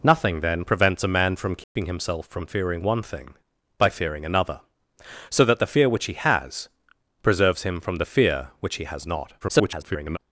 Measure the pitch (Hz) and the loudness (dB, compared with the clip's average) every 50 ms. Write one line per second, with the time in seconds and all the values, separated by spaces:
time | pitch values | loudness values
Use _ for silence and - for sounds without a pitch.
0 | - 143 165 - - 101 85 78 78 82 82 85 85 - 110 87 98 95 92 - | 6 4 4 4 2 -2 -2 0 -2 -2 -2 -2 -2 -2 2 4 4 2 4 0
1 | - 95 92 92 92 95 92 - - 95 90 - - _ _ 113 90 85 87 87 | -2 0 2 2 2 2 0 -2 -4 -6 -6 -6 -10 _ _ -6 -6 -4 -6 -6
2 | - - 87 80 - _ - - 85 - - 101 92 90 87 85 87 101 113 117 | -4 -6 -6 -6 -8 _ -10 -10 -10 -6 -4 -2 -2 -2 -2 -2 -2 -2 -2 -2
3 | 107 - - 69 65 67 - _ _ _ _ _ _ _ _ _ 104 98 - - | -4 -8 -12 -12 -12 -16 -20 _ _ _ _ _ _ _ _ _ 2 2 2 -2
4 | 87 80 76 73 73 80 87 95 92 - 80 - _ _ _ _ _ _ _ _ | -4 -4 -4 -6 -6 0 0 0 0 0 -6 -12 _ _ _ _ _ _ _ _
5 | - - - - - - - - 135 113 - - - - - 143 143 127 117 101 | -20 -20 -20 -20 -16 -4 2 4 4 4 4 2 0 0 4 4 4 4 2 0
6 | - - 87 - - 156 120 76 65 65 - - - _ _ _ _ _ _ _ | -4 -6 -8 -2 0 2 2 2 -2 -8 -14 -14 -14 _ _ _ _ _ _ _
7 | _ _ _ _ - 113 101 85 98 92 87 - - 95 90 87 - - 90 80 | _ _ _ _ 0 0 4 4 4 4 2 0 -4 -6 -6 -6 -6 -6 -4 -4
8 | 82 - - 139 123 87 73 67 65 - _ _ - - - - 80 - 78 73 | -4 0 2 2 4 4 2 -2 -6 -12 _ _ -8 -8 -6 -6 -8 -10 -10 -10
9 | 76 82 85 76 69 - - _ - 98 - - 104 - - 78 76 - - 73 | -6 -6 -6 -6 -8 -12 -16 _ -8 2 2 4 2 2 -2 -10 -8 -8 -8 -6
10 | 73 76 82 - _ _ | -4 -6 -6 -8 _ _